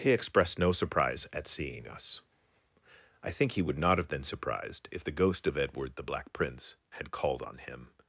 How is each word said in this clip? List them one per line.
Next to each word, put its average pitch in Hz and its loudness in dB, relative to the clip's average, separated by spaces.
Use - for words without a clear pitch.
He 135 4
expressed 104 6
no 90 4
surprise 73 2
at 73 -6
seeing 60 -2
us. - -2
I - -6
think 135 2
he 101 0
would 76 0
not 87 4
have 82 -2
been 71 -4
surprised - -6
if - -10
the - -4
ghost 90 2
of 71 0
Edward 67 -4
the - -8
Black 71 -6
Prince 65 -6
had - -12
called 65 -2
on - -12
him. 62 -14